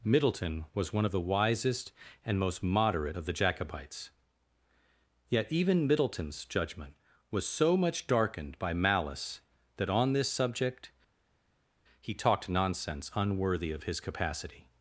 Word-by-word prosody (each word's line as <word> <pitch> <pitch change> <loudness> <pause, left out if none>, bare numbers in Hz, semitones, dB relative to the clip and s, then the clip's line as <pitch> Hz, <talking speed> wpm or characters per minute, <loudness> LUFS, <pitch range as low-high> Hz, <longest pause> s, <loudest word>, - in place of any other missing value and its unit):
Middleton 90 - +2
was 95 -6 -2
one 105 0 +2
of 105 - +2
the 95 - 0
wisest 110 +7 +1 0.3
and 105 -4 0
most 95 0 -1
moderate 90 -6 +2
of 90 - -7
the - - -2
Jacobites. - - -2 1.2
Yet 110 - +1
even 175 -1 +3
Middleton's 125 - +1
judgment 70 -1 -4 0.4
was - - -1
so 165 +4 +4
much 170 -2 0
darkened 110 - 0
by 85 -3 -2
malice 85 -7 +1 0.4
that, 100 - -1
on 120 +6 +4
this 135 -1 +2
subject, 125 -1 -1 1.1
he - - -6
talked - - +2
nonsense 90 -5 -1
unworthy 95 -5 0
of 75 - -7
his - - -3
capacity. 60 - -5
100 Hz, 135 wpm, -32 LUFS, 85-125 Hz, 1.2 s, so